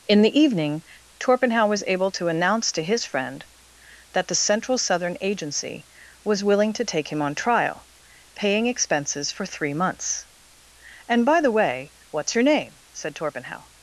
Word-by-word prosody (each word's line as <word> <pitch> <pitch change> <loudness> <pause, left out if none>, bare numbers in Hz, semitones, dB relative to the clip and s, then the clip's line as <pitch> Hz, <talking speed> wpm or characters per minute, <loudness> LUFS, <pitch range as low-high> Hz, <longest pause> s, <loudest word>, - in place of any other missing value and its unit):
In 210 0 +7
the 220 +6 +5
evening 165 - +3 0.4
Torpenhow 250 -4 +3
was 210 0 -1
able 190 +1 +1
to 175 -2 -2
announce 180 +7 +2
to 165 - -3
his 230 +8 0
friend - - -6 0.7
that 185 - -1
the 180 - 0
Central 215 +8 +2
Southern 180 -5 0
Agency 190 -7 -4 0.4
was 210 -1 0
willing 205 +1 +3
to 240 +3 -3
take 155 -8 -3
him 150 0 -4
on 145 0 -2
trial, 235 +8 0 0.5
paying 210 +3 +1
expenses 145 -11 0
for 205 - -7
three 155 -5 -5
months. 185 +5 -2 0.8
"And, 235 0 +3
by 315 +5 +5
the 270 - +3
way, 145 - 0 0.2
what's 150 -1 -2
your 230 - +3
name?" 300 +1 +2 0.2
said - - -8
Torpenhow. - - -8
205 Hz, 160 wpm, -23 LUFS, 165-230 Hz, 0.8 s, In